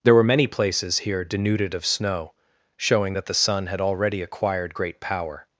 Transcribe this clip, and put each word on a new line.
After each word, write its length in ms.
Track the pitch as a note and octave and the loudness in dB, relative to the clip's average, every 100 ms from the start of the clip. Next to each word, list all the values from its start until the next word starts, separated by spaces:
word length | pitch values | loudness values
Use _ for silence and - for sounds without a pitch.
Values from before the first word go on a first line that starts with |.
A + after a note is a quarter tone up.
There 120 | B2 | 8
were 80 | A#2 | 8
many 240 | A2+ C#3 B2+ | 6 2 2
places 520 | - G2+ - F2+ - | 0 -2 -2 -4 -4
here 240 | G#2+ F#2+ | -2 -4
denuded 500 | E2+ G2+ G2+ G#2 G2 | -2 -2 0 0 -2
of 120 | F2+ | -4
snow, 480 | - - G2+ F#2 D#2 _ _ _ _ | -4 -2 -2 -4 -8 _ _ _ _
showing 400 | _ - A2 G2 | _ 2 2 2
that 140 | F#2+ - | -4 -4
the 80 | |
sun 320 | F#2+ - G2 F#2 | -2 0 0 -2
had 140 | F#2+ | -2
already 420 | F#2+ F#2+ G#2 G2+ | -2 0 0 -2
acquired 520 | F2 - G2+ F#2+ F2 | -8 -2 -2 -2 -6
great 280 | - F2+ - | -4 -6 -6
power. 460 | - F#2+ E2 D2 - | -6 -4 -4 -10 -18